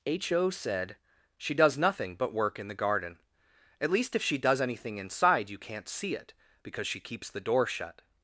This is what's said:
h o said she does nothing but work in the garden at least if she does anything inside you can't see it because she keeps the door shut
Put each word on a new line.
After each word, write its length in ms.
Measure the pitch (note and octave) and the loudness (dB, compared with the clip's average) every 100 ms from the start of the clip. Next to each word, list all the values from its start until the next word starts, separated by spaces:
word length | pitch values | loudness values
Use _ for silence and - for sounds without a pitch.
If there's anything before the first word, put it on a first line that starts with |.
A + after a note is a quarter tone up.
h 260 | - F3 - | -2 -2 0
o 180 | F3 F#3 | 2 2
said 480 | F#3 A#2 F#2+ F#2 - _ _ _ _ | 0 -2 -2 -2 -8 _ _ _ _
she 160 | - | -4
does 240 | D3 D#3 C3+ | 6 6 6
nothing 380 | F3+ F#3+ F#2+ | 0 2 -6
but 180 | F2 B2+ | -2 -2
work 240 | A2 G#2 - | 2 0 -2
in 120 | G2+ | -10
the 60 | |
garden 460 | G2+ G#2 G#2 F2 E2+ _ _ _ _ _ _ | -2 0 0 -2 -12 _ _ _ _ _ _
at 120 | D#3 | 0
least 240 | G3 B3 | 2 2
if 80 | F3 | -2
she 160 | - C#3+ | 0 2
does 200 | C3 C3+ | 2 2
anything 380 | B2+ A#2 A#2 G#2 | 0 -2 -8 -8
inside 520 | F#2+ - F3+ D3+ G2+ | -8 2 4 4 0
you 100 | G2+ | -12
can't 300 | - G#2+ - | -10 -10 -10
see 260 | - G3+ | -8 -6
it 180 | B2 - _ _ _ | -6 -8 _ _ _
because 240 | - G2+ G2+ | -10 -6 -4
she 140 | G2+ | -6
keeps 280 | - A#2 - | -8 -10 -8
the 120 | G2+ | -6
door 240 | G2 B2 A#2 | 2 2 2
shut 360 | - E2+ - _ _ | -2 -8 -12 _ _